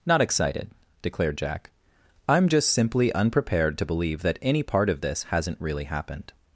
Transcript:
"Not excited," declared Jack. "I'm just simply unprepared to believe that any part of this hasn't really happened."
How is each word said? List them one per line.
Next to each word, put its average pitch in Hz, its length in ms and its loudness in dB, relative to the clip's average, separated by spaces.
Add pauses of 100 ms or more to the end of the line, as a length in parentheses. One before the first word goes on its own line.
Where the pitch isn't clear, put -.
"Not 165 160 4
excited," - 500 0 (300)
declared 80 360 0
Jack. - 320 -6 (580)
"I'm 175 220 4
just 156 220 2
simply 123 420 2
unprepared 92 640 2
to - 80 -2
believe 82 360 -2
that 87 200 0
any 143 220 0
part 101 260 0
of 71 120 -2
this 71 220 -4
hasn't 82 380 -4
really 73 240 -4
happened." 73 480 -8 (220)